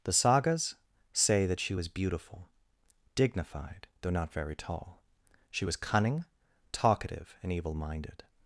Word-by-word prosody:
The 95 - -2
sagas 150 - +6 0.4
say 100 -3 +6
that 90 -1 -1
she 100 - -1
was 85 -3 -3
beautiful 90 0 -5 0.7
dignified, 115 - -1
though 90 - -3
not 85 -3 -2
very 75 -1 -5
tall; - - -9 0.5
she - - -2
was - - 0
cunning, 115 +11 +1 0.5
talkative, - - +1
and 90 - -4
evil 85 -3 -3
minded. 75 0 -8
90 Hz, 135 wpm, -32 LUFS, 80-110 Hz, 0.7 s, sagas